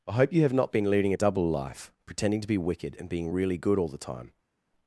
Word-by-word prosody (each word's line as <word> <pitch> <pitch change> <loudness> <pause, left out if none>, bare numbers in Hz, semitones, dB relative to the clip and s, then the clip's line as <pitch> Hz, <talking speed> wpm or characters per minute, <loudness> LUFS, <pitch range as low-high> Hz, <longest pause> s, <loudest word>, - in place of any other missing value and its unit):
I 95 - -7
hope 130 +7 +3
you 165 - +5
have 145 -3 +4
not 130 0 +1
been 105 -3 +1
leading 100 -1 +3
a - - +1
double 95 -3 +1
life, 70 -4 -6
pretending 105 +1 -1
to 105 - -9
be 110 - +1
wicked 90 -2 -4
and 90 - -12
being 85 -2 -4
really 90 +1 -1
good 100 +2 +1
all 85 - 0
the 75 -2 -11
time. - - -12
95 Hz, 260 wpm, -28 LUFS, 85-105 Hz, -, you